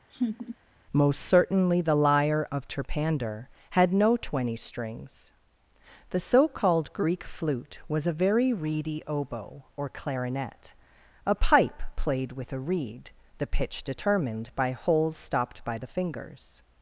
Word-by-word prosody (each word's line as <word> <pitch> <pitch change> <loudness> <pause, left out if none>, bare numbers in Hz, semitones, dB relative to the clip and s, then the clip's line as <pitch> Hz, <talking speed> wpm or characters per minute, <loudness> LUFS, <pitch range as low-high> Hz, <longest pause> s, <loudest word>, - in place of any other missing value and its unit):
Most 145 0 +4
certainly 180 0 +5
the 160 -3 +2
lyre 150 +1 +4
of 140 -1 -4
Terpander 135 -6 -3 0.2
had 180 0 +5
no 215 +4 +5
twenty 125 - -3
strings. 115 - -8 0.8
The 180 - 0
so 255 - +6
called 170 - +1
Greek 170 +3 -1
flute 145 -4 -5
was 155 +1 -1
a 170 - +2
very 215 +10 +3
reedy 155 -4 -3
oboe 140 -3 -6
or 145 -1 -4
clarinet, 130 -2 -5 0.5
a - - +4
pipe - - +4
played 130 -1 -2
with 130 +1 -9
a 130 - -4
reed, 135 - -4 0.3
the - - -3
pitch - - -4
determined 135 - -1
by 130 -1 +1
holes 160 +3 +1
stopped 125 -3 -2
by 115 -1 -3
the 130 - -10
fingers. 180 - -6
150 Hz, 130 wpm, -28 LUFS, 130-175 Hz, 0.8 s, so